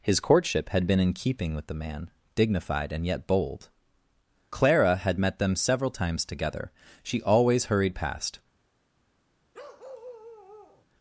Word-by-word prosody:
His -, -, +2 dB
courtship -, -, +3 dB
had 90 Hz, -1 st, 0 dB
been 95 Hz, 0 st, +3 dB
in 90 Hz, -1 st, +2 dB
keeping 95 Hz, -7 st, -4 dB
with 75 Hz, 0 st, -8 dB
the -, -, -8 dB
man, 80 Hz, +2 st, -9 dB, 0.2 s
dignified 85 Hz, -9 st, 0 dB
and 80 Hz, +2 st, -5 dB
yet 90 Hz, -, -4 dB
bold. 95 Hz, -1 st, -2 dB, 0.8 s
Clara 90 Hz, 0 st, +4 dB
had 95 Hz, -1 st, -2 dB
met 95 Hz, -1 st, -1 dB
them 95 Hz, -2 st, +1 dB
several 130 Hz, +7 st, +1 dB
times 85 Hz, -3 st, -3 dB
together. -, -, -6 dB, 0.3 s
She -, -, -3 dB
always 120 Hz, +3 st, +4 dB
hurried 100 Hz, -4 st, 0 dB
past. -, -, -6 dB
95 Hz, 130 wpm, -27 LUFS, 85-105 Hz, 0.8 s, Clara